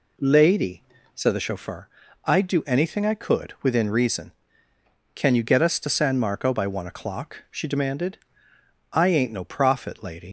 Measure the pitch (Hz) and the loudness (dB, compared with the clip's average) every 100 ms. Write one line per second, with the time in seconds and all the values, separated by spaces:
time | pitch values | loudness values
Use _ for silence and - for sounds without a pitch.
0 | _ _ 135 147 160 202 101 87 _ _ | _ _ 4 6 6 4 -2 -6 _ _
1 | _ - 120 98 - 101 - 87 95 _ | _ -2 0 0 -4 -6 -6 -10 -12 _
2 | - _ - 160 185 175 - 131 170 - | -20 _ 0 0 2 -2 2 0 0 0
3 | 208 214 - 110 80 - 135 120 107 110 | -2 -4 0 -2 -2 -2 0 2 0 0
4 | 120 - 85 _ _ _ _ _ _ _ | 0 -2 -10 _ _ _ _ _ _ _
5 | _ - 139 123 113 131 165 - 143 - | _ -2 2 2 4 2 2 -2 -4 -2
6 | 143 131 107 101 127 120 101 95 87 - | 0 0 -2 0 -2 0 -2 -4 -8 -10
7 | 104 95 147 - _ - 147 139 135 143 | -8 -8 -10 -16 _ -10 -4 -2 -2 -4
8 | 180 - _ _ _ _ _ _ _ 156 | -6 -8 _ _ _ _ _ _ _ 0
9 | 185 165 123 104 87 - 135 127 - - | 2 2 0 -4 -8 0 2 2 -6 -10
10 | 92 82 87 | -10 -10 -12